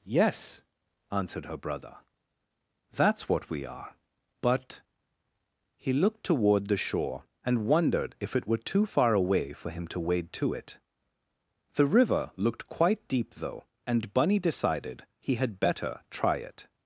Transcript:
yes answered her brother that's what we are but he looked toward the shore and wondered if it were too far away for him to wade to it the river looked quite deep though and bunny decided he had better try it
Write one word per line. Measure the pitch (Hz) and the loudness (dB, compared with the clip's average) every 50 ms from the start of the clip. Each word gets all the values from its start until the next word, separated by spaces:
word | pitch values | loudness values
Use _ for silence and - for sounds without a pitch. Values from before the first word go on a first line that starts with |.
| _ | _
yes | 98 113 156 214 208 - - - - - - _ _ _ _ _ _ _ _ _ _ | 0 2 2 2 2 0 -4 -10 -10 -12 -14 _ _ _ _ _ _ _ _ _ _
answered | 101 98 95 87 - 90 73 | -2 -2 -2 -2 -6 -10 -8
her | 80 80 | -8 -10
brother | 71 - 76 73 69 - 57 - - _ _ _ _ _ _ _ _ _ _ _ _ _ _ _ _ _ _ | -8 -6 -6 -8 -8 -10 -16 -20 -20 _ _ _ _ _ _ _ _ _ _ _ _ _ _ _ _ _ _
that's | - - 151 202 220 - - - | 0 2 2 4 2 0 0 0
what | 90 78 - - | 0 0 0 -4
we | 78 71 67 | -6 -6 -6
are | 64 64 65 - - - _ _ _ _ _ _ _ _ _ | -8 -10 -12 -14 -16 -18 _ _ _ _ _ _ _ _ _
but | - 123 127 131 - _ - - _ _ _ _ _ _ _ _ _ _ _ _ _ _ _ _ _ _ _ | 0 0 0 0 -2 _ -18 -18 _ _ _ _ _ _ _ _ _ _ _ _ _ _ _ _ _ _ _
he | _ - 135 127 | _ -4 -2 0
looked | 139 170 214 - _ - | 2 2 0 0 _ -2
toward | - 165 127 104 104 104 101 98 | 0 0 4 6 4 4 4 2
the | 101 104 | 0 -2
shore | 95 - - - 87 76 67 64 - - _ _ _ _ | -2 0 -2 -2 -2 -2 -2 -4 -8 -12 _ _ _ _
and | 123 123 117 107 | -2 -2 0 2
wondered | 107 147 170 170 139 98 80 69 64 - _ | 2 2 2 2 2 0 0 -2 -6 -6 _
if | 101 - - | -8 -4 -4
it | 127 - | -4 0
were | - 113 | 0 -2
too | 113 _ - - - 107 | -2 _ -2 0 0 0
far | 104 - 147 127 117 110 | 2 2 2 2 4 4
away | 101 92 90 98 87 71 69 73 | 2 2 2 2 0 0 -4 -10
for | - - 85 | -8 -8 -8
him | 82 87 85 | -6 -6 -8
to | 82 - 90 | -6 -6 -4
wade | 82 85 90 90 85 85 - | -2 0 0 0 -2 -6 -6
to | - 147 117 69 | -4 -2 -2 -2
it | 60 - - - _ _ _ _ _ _ _ _ _ _ _ _ _ _ _ _ _ _ _ _ | -4 -8 -14 -20 _ _ _ _ _ _ _ _ _ _ _ _ _ _ _ _ _ _ _ _
the | - 143 | 2 2
river | 143 170 233 254 151 104 80 67 71 _ | 6 6 6 6 6 4 0 0 -4 _
looked | - 98 117 120 - - | 0 0 0 0 -2 -14
quite | _ - - 165 180 220 - _ | _ 0 2 2 2 2 -2 _
deep | _ - 123 117 _ - | _ -2 -2 -2 _ -6
though | - - 69 55 55 - _ _ _ _ | -8 -6 -6 -6 -8 -14 _ _ _ _
and | 131 120 117 110 104 _ | -2 -2 -2 -2 0 _
bunny | 127 143 180 208 | 2 2 4 2
decided | 202 180 175 - - - 92 78 73 64 65 62 - - _ _ _ | 2 0 -2 -2 0 0 0 0 -2 -4 -8 -12 -12 -16 _ _ _
he | _ - 123 | _ -4 -2
had | 110 131 120 98 - | 0 -2 -4 -2 0
better | 98 90 85 - - 65 - - _ _ | 0 0 0 0 -4 -6 -6 -8 _ _
try | - - - 98 76 | -6 -2 0 0 0
it | 69 55 - _ - - _ _ _ _ | -2 -4 -12 _ -20 -20 _ _ _ _